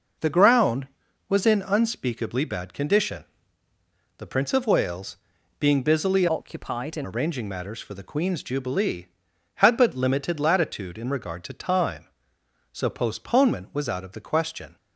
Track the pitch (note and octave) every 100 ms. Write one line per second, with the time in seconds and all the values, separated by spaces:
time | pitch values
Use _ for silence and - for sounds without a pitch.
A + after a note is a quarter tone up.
0 | _ _ D#3 F3 G#3 B3 D#3+ A#2+ C#3 _
1 | _ _ _ G3 A3+ G#3+ - G#3 A3+ -
2 | B2+ A2+ A2+ B2 C3 F#2+ F#2 - C#3+ G#3
3 | - E2+ - _ _ _ _ _ _ _
4 | _ _ G2 B2+ C#3 C4 A#3 E3 G2 F2
5 | G2+ - _ _ _ _ D3 C#3+ C3 D#3
6 | F#3 F#3+ F3 D#3+ - D3 - A#2+ C3+ E3
7 | C3 G#2 D#3 C3+ G#2 F#2+ F2+ A2+ - G2
8 | - D3 F3+ F3+ - C3+ B2+ D3+ G#3 F2+
9 | - _ _ _ _ - A3 A#3 A#3 C3
10 | C3 C3+ E3 D3+ D3 F#3 D#3+ - F2+ F2+
11 | A#2+ C#3+ F2+ E2+ - F#2 - F#3 C3+ D#2
12 | - _ _ _ _ _ _ - A#2+ -
13 | A#2 - - B3 C4+ G#2 F#2 C#3+ C3 F#2
14 | F#2 G#2 - D#3 D#3+ - D#2 - _